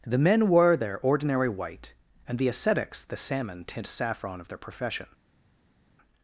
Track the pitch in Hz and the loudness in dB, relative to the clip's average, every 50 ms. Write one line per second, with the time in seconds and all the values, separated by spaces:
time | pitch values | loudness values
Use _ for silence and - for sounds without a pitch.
0 | - 113 113 127 147 175 214 226 220 196 175 170 170 170 170 135 117 104 98 - | -2 0 2 4 4 6 6 6 6 6 6 6 8 6 4 2 0 -6 -6 -2
1 | - 131 143 143 147 147 135 131 131 123 104 95 90 82 85 - - - - _ | 2 2 2 2 0 0 0 0 0 0 -2 -4 -8 -8 -10 -14 -18 -20 -20 _
2 | _ _ _ _ _ - 120 120 131 127 117 - - 208 214 143 107 - - - | _ _ _ _ _ -8 -2 0 0 0 0 2 0 2 2 0 -2 -4 -8 -10
3 | - - - - - - 135 135 127 104 90 90 87 - - 120 101 - - - | -8 -6 -6 -4 -4 -2 -2 -4 -4 -6 -10 -12 -12 -10 -10 -8 -6 -6 -4 -4
4 | 127 117 110 - - 98 92 90 85 - 95 - - - - - 127 117 - - | -2 -4 -4 -6 -6 -8 -8 -10 -12 -12 -14 -12 -12 -16 -10 -6 -6 -6 -6 -8
5 | - - - _ _ _ _ _ _ _ _ _ _ _ _ _ _ _ _ _ | -10 -14 -20 _ _ _ _ _ _ _ _ _ _ _ _ _ _ _ _ _
6 | _ _ _ _ | _ _ _ _